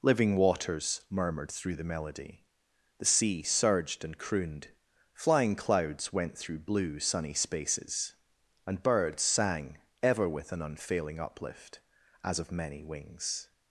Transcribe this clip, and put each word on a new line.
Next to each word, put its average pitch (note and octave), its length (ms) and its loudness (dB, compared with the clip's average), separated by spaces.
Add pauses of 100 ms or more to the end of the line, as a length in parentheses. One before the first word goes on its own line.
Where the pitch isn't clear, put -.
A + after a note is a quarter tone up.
Living A2+ 320 6
waters F2+ 760 2
murmured E2+ 400 -2
through F2+ 240 -4
the D#2 80 -8
melody, D2+ 600 -8 (540)
the - 80 -8
sea F#2+ 380 4
surged F#2 600 2
and D#2+ 140 -10
crooned, E2 500 -2 (460)
flying C3 420 4
clouds E2 560 0
went F2 240 -2
through - 220 -6
blue, E2 420 -2
sunny D#2 360 -2
spaces, - 800 -4 (520)
and F#2+ 160 -4
birds G2 400 2
sang, D#2+ 560 0 (240)
ever A2+ 260 4
with D2 240 -4
an F2 100 -4
unfailing D#2 580 -4
uplift, - 640 -10 (420)
as F2 160 0
of E2 120 -6
many D#2 300 -6
wings. - 680 -8 (180)